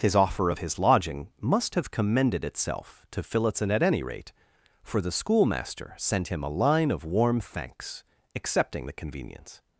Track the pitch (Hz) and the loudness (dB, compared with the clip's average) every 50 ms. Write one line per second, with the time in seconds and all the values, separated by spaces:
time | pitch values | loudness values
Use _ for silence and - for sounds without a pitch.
0 | - 101 90 101 98 95 - - 95 87 85 - - 80 - - 92 110 127 107 | 2 6 6 6 4 4 2 0 2 2 2 0 -4 -6 -4 2 4 4 4 4
1 | 80 82 69 71 71 - _ _ - 117 180 240 - - - 180 151 - - - | 4 -2 -6 -8 -10 -12 _ _ 0 0 0 0 0 -2 -2 -4 -4 -2 -2 0
2 | 107 104 110 127 135 123 104 76 - 71 - - - - 67 50 - - - - | 2 2 4 4 4 2 2 0 -4 -4 -4 -4 -4 -4 -4 -6 -8 -16 -20 -20
3 | - _ - - 82 - - 113 113 110 - - 107 98 104 117 160 190 160 90 | -20 _ -6 -6 -6 -2 -2 0 0 0 0 0 0 0 2 2 4 2 2 0
4 | 65 64 58 52 - - _ _ _ _ _ _ _ _ _ _ - - - 107 | -2 -6 -8 -10 -12 -16 _ _ _ _ _ _ _ _ _ _ -12 -2 -2 0
5 | 85 87 - - - - 220 226 190 117 80 62 - - - - - - - - | 0 0 -4 -4 0 2 4 4 4 4 2 -2 -4 -8 -10 -12 -14 -14 -12 -8
6 | - - - 95 90 - 95 78 71 73 73 85 113 139 156 160 160 147 101 76 | -4 0 0 0 0 0 -2 -2 -2 -4 0 2 2 2 4 2 2 0 0 -2
7 | 80 80 87 104 117 120 120 120 - - - 85 67 64 - - - - - - | -2 -2 2 2 4 4 2 0 -2 -6 -10 -10 -10 -10 -12 -16 -16 -14 -14 -16
8 | _ _ _ _ _ _ _ - - - - 190 - - - 78 62 69 - - | _ _ _ _ _ _ _ -8 -6 -2 0 0 0 0 -4 -6 -6 -6 -8 -8
9 | 78 76 69 69 62 50 50 50 - - - - _ _ _ | -8 -8 -8 -8 -10 -10 -12 -16 -18 -20 -20 -20 _ _ _